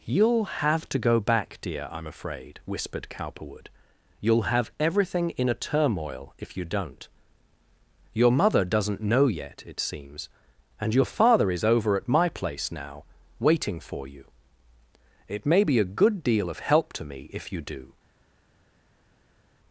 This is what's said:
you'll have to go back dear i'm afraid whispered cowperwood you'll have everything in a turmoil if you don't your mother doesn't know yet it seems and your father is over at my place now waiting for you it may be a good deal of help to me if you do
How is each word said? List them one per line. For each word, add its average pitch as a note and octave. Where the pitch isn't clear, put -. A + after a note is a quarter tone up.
you'll G#3+
have D#3
to B2+
go A#2
back A2
dear D2
i'm D#2+
afraid D2
whispered F2+
cowperwood D2+
you'll A2+
have A#2+
everything F3
in B2+
a B2
turmoil D#2+
if -
you F#2
don't E2
your A#2+
mother C#3
doesn't G#2
know A#2
yet D2+
it E2
seems C#2+
and A2
your C3
father G#3
is F2+
over G#2+
at F#2+
my D#3+
place D#2
now C#2+
waiting B2
for C#2
you C#2
it G2+
may F3
be D3+
a G2
good G3+
deal G#2
of D#2+
help -
to E2
me C#2+
if -
you F2
do C2+